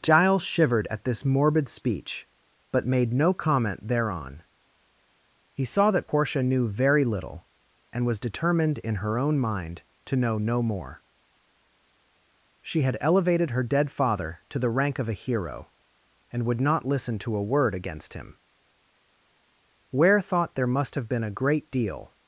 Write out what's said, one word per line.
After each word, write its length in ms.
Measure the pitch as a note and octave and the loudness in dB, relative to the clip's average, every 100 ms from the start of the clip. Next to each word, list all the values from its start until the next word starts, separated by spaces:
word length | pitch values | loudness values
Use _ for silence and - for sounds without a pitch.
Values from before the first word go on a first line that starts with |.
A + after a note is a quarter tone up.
Giles 380 | - D#3 F#3+ F#3+ | 6 6 6 2
shivered 460 | - - D3 A#2 G2 | 0 2 4 4 0
at 160 | G#2+ | -4
this 220 | - A#2 | -2 -2
morbid 420 | C3+ C3+ D3 D#3 C#3 | 2 4 4 2 0
speech, 600 | - B2+ F2 - - - _ _ _ _ | -4 -4 -4 -6 -12 -14 _ _ _ _
but 140 | C3 | -2
made 260 | B2+ B2+ A#2+ | 0 0 2
no 220 | B2 E3 | 2 2
comment 520 | F#3 E3 C#3 A2+ F2+ | 2 0 2 0 -4
thereon. 580 | A2 A#2+ A2+ F2 C2+ D2 _ _ _ _ _ _ _ _ _ _ _ | -2 0 0 -4 -8 -14 _ _ _ _ _ _ _ _ _ _ _
He 120 | - | -6
saw 260 | C3 G3+ G#3 | -2 2 4
that 160 | G3 | 2
Portia 380 | - D3 C#3+ C#3+ | 0 0 2 0
knew 260 | B2+ C3 A#2 | 2 2 0
very 340 | G2+ C3+ D3 | 0 2 4
little, 440 | B2+ G2+ C2 E2+ _ _ _ _ _ | 2 -2 -6 -14 _ _ _ _ _
and 140 | A#2+ | -2
was 140 | A#2+ A2 | -2 0
determined 580 | A#2+ - E3 E3+ D#3 D3 | -4 -2 0 2 2 0
in 180 | A2+ G#2 | -2 -2
her 220 | G#2+ A2+ | -2 0
own 200 | C#3+ D3 | 0 0
mind 440 | A#2 G2+ E2 F2 _ _ | 0 -2 -6 -10 _ _
to 120 | - C3 | -4 0
know 200 | A#2+ A2 | 0 0
no 240 | G#2+ A#2+ | 0 0
more. 420 | A#2 G2+ C2+ D2+ _ _ _ _ _ _ _ _ _ _ _ _ _ _ _ _ | 0 -4 -8 -14 _ _ _ _ _ _ _ _ _ _ _ _ _ _ _ _
She 220 | - D#3+ | -4 0
had 160 | C3 B2 | 0 0
elevated 500 | D3 F#3+ F3 E3+ E3 | 2 2 2 0 0
her 120 | B2 | -2
dead 280 | A#2+ C#3 D3 | 0 0 -2
father 500 | - B2+ G2+ E2 E2 _ | 0 0 0 -4 -10 _
to 80 | B2+ | -2
the 100 | A#2+ | 0
rank 300 | A#2+ C#3+ C3+ | 0 -2 -2
of 100 | A2+ | -4
a 80 | G2+ | -4
hero, 540 | - A#2 E2 A#1+ - _ _ _ _ _ _ | -2 -2 -2 -8 -16 _ _ _ _ _ _
and 140 | A#2+ | -4
would 160 | A#2 A#2+ | -2 0
not 240 | C#3 D#3+ | 0 0
listen 320 | C3 C#3 - G#2+ | 0 -2 -2 -4
to 180 | - G#2+ | -4 -4
a 60 | |
word 300 | G#2 C#3+ B2 | 0 0 0
against 400 | F#2 F2+ D#2 - | -2 -8 -8 -10
him. 240 | F2 G#1+ - _ _ _ _ _ _ _ _ _ _ _ _ _ _ _ | -12 -14 -20 _ _ _ _ _ _ _ _ _ _ _ _ _ _ _
Ware 300 | C3 F3 G#3 | 2 4 4
thought 320 | - F3 E3+ | 2 -2 -2
there 140 | - B2 | -2 0
must 260 | C3 C#3 | 0 -2
have 160 | - A2+ | -4 -4
been 140 | A#2+ | -4
a 80 | A2 | -4
great 400 | G2+ C3+ D#3 - | -2 0 0 -2
deal 420 | C3 G#2+ C2+ G#1 _ | -2 -2 -4 -14 _